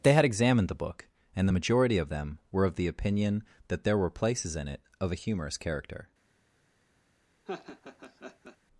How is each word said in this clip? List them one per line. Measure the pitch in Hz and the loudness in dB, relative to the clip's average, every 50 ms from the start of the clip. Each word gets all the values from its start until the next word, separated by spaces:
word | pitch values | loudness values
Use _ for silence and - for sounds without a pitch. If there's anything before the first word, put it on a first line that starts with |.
| - | 6
They | 139 139 | 6 6
had | 160 147 | 6 4
examined | 135 110 101 120 123 127 117 95 | 4 2 4 4 4 6 4 4
the | 80 82 | 2 -2
book, | - - - - - - _ _ _ _ _ _ | -6 -6 -8 -8 -12 -20 _ _ _ _ _ _
and | 95 95 | 0 2
the | 98 | 2
majority | 92 90 - - 113 127 127 123 113 | 2 2 2 2 4 4 4 4 4
of | 90 78 71 | 2 0 0
them | 80 73 76 73 76 - _ _ | -4 -6 -6 -8 -10 -12 _ _
were | - 95 95 | 0 2 2
of | 92 87 | 2 2
the | - 90 | 0 -2
opinion | 85 80 - - 101 101 104 104 104 101 107 107 _ _ _ _ | -2 -2 -2 -2 0 0 0 0 0 -2 -2 -4 _ _ _ _
that | _ 90 87 | _ -6 -2
there | _ 110 107 | _ 0 2
were | 101 92 85 | 2 0 -2
places | - - 110 113 123 - - 87 80 | -2 -2 -2 -2 -2 -2 -6 -6 -6
in | 80 71 71 | -6 -6 -8
it | 69 - _ _ _ _ | -10 -10 _ _ _ _
of | 95 90 | -4 -4
a | 90 - | -4 -4
humorous | - 113 110 90 76 71 - | -4 -4 -4 -4 -4 -6 -8
character. | - - 87 78 69 - - - - - _ _ _ _ _ _ _ _ _ _ _ _ _ _ _ _ _ _ _ _ _ _ _ _ _ _ _ _ - 185 - - - 135 _ _ - - _ 139 127 _ _ 143 127 _ _ _ 127 - _ _ _ _ | -6 -6 -4 -4 -4 -6 -10 -14 -14 -14 _ _ _ _ _ _ _ _ _ _ _ _ _ _ _ _ _ _ _ _ _ _ _ _ _ _ _ _ -12 -12 -10 -12 -18 -20 _ _ -20 -20 _ -20 -20 _ _ -20 -20 _ _ _ -20 -20 _ _ _ _